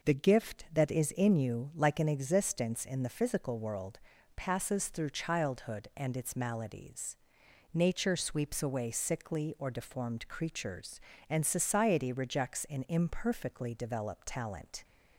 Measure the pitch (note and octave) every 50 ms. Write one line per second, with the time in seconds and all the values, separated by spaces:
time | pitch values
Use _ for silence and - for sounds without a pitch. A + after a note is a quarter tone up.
0 | _ D3+ C#3+ C#3 - F#3+ G3+ A3+ - - - - - - D#3+ D#3+ D3+ D3 - D#3+
1 | D3+ - - - F#3+ G#3+ G3 D3+ C3+ B2 A#2 A#2 B2 C#3+ D#3+ D#3 D3+ D3 C#3+ -
2 | D#3 D#3 D3+ C3+ C3+ C3 F3 G3 G3 - - - A#2+ A2+ A#2 - - - C3 C3+
3 | B2+ A#2+ - - A3+ - - F3+ - C3 A#2+ A2+ A2 G#2+ G#2 G2 F#2 A#2 - -
4 | - - - - _ _ _ - - G3 F3+ F#3+ - - G#3 G3 - - - E3+
5 | D#3 C#3+ - - - - E3+ E3+ D#3 C#3 B2+ - - - A2 G#2 - - _ -
6 | C#3 B2+ A#2+ B2+ B2 - - B2+ B2 A#2+ A#2 A2+ A2+ G#2 - G2 F#2 - - -
7 | - - - _ _ _ _ _ - - - - _ _ - E3 E3+ F#3 F3+ -
8 | - G3 F3+ - - - - D3+ D3 - - - D#3 C#3 C3 C3 A#2+ D3+ D3+ -
9 | - - E3+ - - - E3 D#3 D3+ D#3 - - D3 C3+ A#2+ A#2+ - - - C3
10 | B2 A#2 A#2 A2+ - - - - E3 D#3+ - - - G#2+ F2+ F#2 - - - -
11 | - - - - - - D#3 D#3+ D3+ - - F3+ - - - G3+ A3+ A3+ F3+ D3+
12 | C3 B2+ B2 C3+ C3 B2 - D3 B2+ - - - - - D3+ C3 C3 - E3+ E3
13 | F3 D#3+ - - - A#3 A#3 - - B2 - - B2 A#2+ A#2 - B2 A2 A#2 A2
14 | G#2+ G#2 G#2 _ - - - C3+ A#2 G#2+ F#2+ D#2 - _ - - - _ _ _
15 | _ _ _